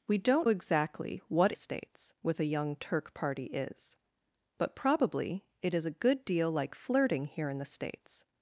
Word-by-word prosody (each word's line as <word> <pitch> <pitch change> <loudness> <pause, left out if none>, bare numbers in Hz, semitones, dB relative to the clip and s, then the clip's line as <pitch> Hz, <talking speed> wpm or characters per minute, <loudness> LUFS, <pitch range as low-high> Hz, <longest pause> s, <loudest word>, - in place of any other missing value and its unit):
We 210 - +4
don't 255 - +5
exactly 165 -7 +1
what 180 +5 +5
states - - -8
with 165 0 0
a 155 - +2
young 150 -1 -1
Turk 155 +1 -3
party 135 -4 -3
is, 135 +2 -7 0.6
but - - -1
probably 255 - +1 0.2
it 180 -1 0
is 165 -1 +1
a 165 - -1
good 260 - +2
deal 165 -3 +2
like 145 -3 -1
flirting 255 - +2
here 150 -1 -4
in 140 - -4
the 140 - -5
states. 140 0 -8
165 Hz, 170 wpm, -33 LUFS, 150-210 Hz, 0.6 s, don't